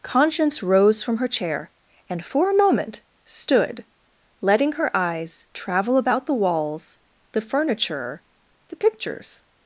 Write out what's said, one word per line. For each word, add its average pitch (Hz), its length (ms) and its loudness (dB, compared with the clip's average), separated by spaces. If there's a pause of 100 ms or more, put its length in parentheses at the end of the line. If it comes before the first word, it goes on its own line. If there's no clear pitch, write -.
Conscience 302 600 2
rose 196 400 4
from 233 140 -2
her 247 100 -2
chair 160 440 -4 (380)
and 175 160 -6
for 330 240 0
a 392 80 2
moment 359 440 2 (220)
stood - 640 -2 (560)
letting 226 320 2
her 311 240 -2
eyes 170 560 -4
travel 202 440 0
about 254 280 0
the 311 80 -2
walls, 170 640 -2 (340)
the 220 100 -2
furniture, 185 840 -4 (460)
the - 60 -12
pictures. - 680 -4 (220)